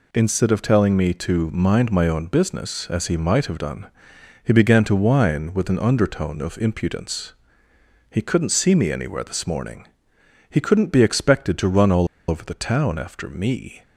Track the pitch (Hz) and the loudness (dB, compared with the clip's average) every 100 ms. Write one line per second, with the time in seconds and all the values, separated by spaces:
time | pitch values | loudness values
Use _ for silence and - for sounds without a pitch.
0 | _ 120 113 - 113 107 - 107 101 95 | _ -2 0 0 0 0 4 4 4 2
1 | 92 90 - 87 82 87 95 110 120 92 | 2 -2 -2 0 0 0 2 2 2 2
2 | 85 80 82 147 185 - - - - 87 | 2 -2 -2 -2 -2 -6 -10 -12 -6 -6
3 | - 82 82 120 - 80 73 69 95 _ | -4 -2 0 0 -2 -6 -8 -10 -16 _
4 | - - - _ - 113 110 113 107 98 | -20 -20 -20 _ 2 4 6 4 4 2
5 | 107 139 101 73 80 95 90 92 - 131 | 2 2 2 0 -4 -4 -2 -2 0 2
6 | 95 - 76 76 78 - 113 - 85 - | 0 -2 -8 -6 -8 -4 -4 -2 -6 -6
7 | - - - _ _ _ _ _ _ _ | -10 -12 -12 _ _ _ _ _ _ _
8 | _ 113 - 170 139 - 180 185 87 64 | _ -6 -2 -2 0 0 2 2 2 -4
9 | 62 55 60 - - 73 58 53 - _ | -6 -8 -8 -8 -6 -6 -8 -14 -20 _
10 | _ _ _ _ _ - - 208 208 135 | _ _ _ _ _ -4 2 2 4 4
11 | 110 - - 135 - 85 98 95 101 90 | 4 2 2 2 0 -2 2 4 4 4
12 | 87 _ - 80 - - - 127 139 78 | 0 _ -6 -6 -8 -10 -4 -2 -2 -4
13 | - - - 78 104 127 - - _ | -10 -12 -12 -6 -4 -4 -8 -20 _